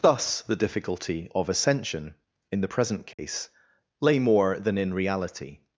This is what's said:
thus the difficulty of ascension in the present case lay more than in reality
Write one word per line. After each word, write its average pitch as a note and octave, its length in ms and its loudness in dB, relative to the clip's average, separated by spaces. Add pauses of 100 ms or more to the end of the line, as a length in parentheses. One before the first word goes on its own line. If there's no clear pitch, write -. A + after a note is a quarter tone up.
thus - 400 4
the A2 140 -2
difficulty F2+ 800 -2
of F#2 120 2
ascension F#2 680 0 (360)
in G2+ 100 0
the F#2+ 60 0
present A2+ 400 -2
case - 440 -10 (500)
lay D3 180 4
more G#2 400 4
than G2+ 200 0
in F#2+ 160 -2
reality F#2 680 -4 (180)